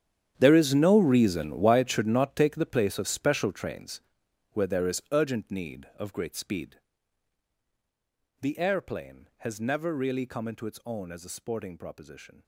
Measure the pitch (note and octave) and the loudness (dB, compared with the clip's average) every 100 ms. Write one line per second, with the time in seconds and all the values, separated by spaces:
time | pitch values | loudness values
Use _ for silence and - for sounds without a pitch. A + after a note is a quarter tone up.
0 | _ _ _ _ B2+ D#3+ C#3+ C#3 E3 G#3+ | _ _ _ _ 8 8 6 4 6 6
1 | D#3+ B2+ G#2+ E2+ D2+ C2+ G#2 A#2+ B2+ - | 6 6 4 2 -6 2 4 4 2 -2
2 | G#2+ A#2+ C3+ - D3+ D#3 E3 C3 G2+ - | 0 0 -2 0 0 0 -4 -2 -2 -4
3 | G2 - C#3+ C#3+ A2 - E2+ G1+ - - | -8 -2 -2 0 -4 -6 -10 -10 -16 -18
4 | _ _ _ _ _ G#2+ F#2+ F#2 F2+ F#2 | _ _ _ _ _ -4 -2 0 -2 -4
5 | _ D3 D3+ A#2+ - F#2+ E2 C2 - _ | _ -2 0 -4 -6 -10 -10 -14 -20 _
6 | G#2 - E2+ - - F#2+ C2+ _ _ _ | -10 -6 -8 -10 -8 -8 -8 _ _ _
7 | _ _ _ _ _ _ _ _ _ _ | _ _ _ _ _ _ _ _ _ _
8 | _ _ _ _ C3+ D3+ F3+ F#3+ - G2 | _ _ _ _ -6 -2 -2 -2 -4 -10
9 | C2+ C2 _ _ A#2 G#2 A2+ D3+ E3 D3+ | -10 -20 _ _ -10 -6 -4 -4 -4 -4
10 | C3 C3 B2 B2 A2 A2 G#2+ - A#2+ A2+ | -4 -4 -6 -8 -8 -8 -10 -12 -12 -10
11 | F2+ E2+ F2+ - - A2+ G2 E2+ E2 - | -10 -14 -14 -14 -8 -8 -8 -14 -14 -16
12 | D2+ C#2 - - | -18 -20 -20 -20